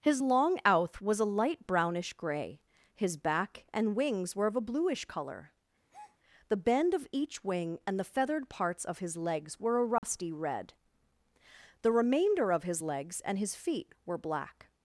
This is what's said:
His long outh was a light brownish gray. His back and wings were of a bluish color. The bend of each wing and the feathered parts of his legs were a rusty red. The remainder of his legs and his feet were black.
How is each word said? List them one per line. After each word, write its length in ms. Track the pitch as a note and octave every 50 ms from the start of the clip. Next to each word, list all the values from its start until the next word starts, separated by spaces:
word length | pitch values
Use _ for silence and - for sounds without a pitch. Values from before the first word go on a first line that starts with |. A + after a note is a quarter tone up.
His 220 | - D4+ D4 B3+
long 400 | C4+ C4 B3+ B3+ C#4+ C#4+ C4+ - -
outh 360 | G3+ F#3+ E3 F3 E3+ - -
was 180 | G3 G#3 G#3+ G3+
a 60 | A3
light 420 | G#3 G3+ G#3 - - E4 _ -
brownish 460 | - F#3 F3 E3+ E3+ F3 F3 F3 -
gray. 480 | - - - D#3 D3 D3 B2 E2+ C#3+ - _ _ _ _ _ _ _
His 220 | - G#3+ F3+ E3
back 480 | D3 - D#3+ D3+ E3 G3 - _ - _ _
and 240 | - - A3+ G#3+ G#3
wings 380 | G#3+ C#4+ D4 A3+ F#3+ F3+ F3 -
were 120 | G3 G#3
of 80 | G#3+ G#3
a 60 | B3+
bluish 440 | A3 G#3+ A#3 D4 E4+ F#4 C#4 - -
color. 460 | - - E3+ C#3+ C3+ - - C#3+ - _ _ _ _ _ _ _ _ _ G#5 G#5+ - _ _ _ _ _ - _ _
The 80 | A3
bend 380 | G3 E3 A#3 A#3+ C4+ E4 F4+ F4
of 120 | D#4+ C4+ -
each 320 | - C4+ D4+ - - - -
wing 340 | G3 F#3 F3 E3+ E3 E3+ - _
and 120 | - G3 F#3+
the 60 | F#3
feathered 440 | - - C4 C4 C4 D#4 D#4 C4+ _
parts 360 | - - - F3 F3+ - -
of 140 | - E3+ -
his 180 | F#3 E3+ D#3+
legs 440 | E3 E3 E3+ E3 D#3 D3+ D3+ - _
were 180 | G#3 A#3 A#3 A#3+
a 60 | A#3+
rusty 480 | A3+ A#3 A#3 - - - - F3+ E3
red. 420 | D#3+ D3+ D#3+ D3 C3 G#2 F#2 - - _ _ _ _ _ _ _ _ _ _ _ _ _ _ - - - - - _ _
The 100 | - A3+
remainder 600 | A3+ A#3 A#3 A#3+ C4 D4+ F#4 G#4 G#4 F4 A#3 F#3+
of 120 | F3 D#3+ D#3
his 180 | F3 F3 D#3+
legs 400 | D#3+ D#3 C#3+ C#3 C#3+ E3+ - -
and 180 | - - G3 F#3+
his 160 | G#3 G3+ -
feet 380 | - - F4 D#4+ G3 - _ - _ _
were 120 | - F3
black. 540 | E3+ - D#3+ D#3 C#3+ C#3 - - _ - _ _ _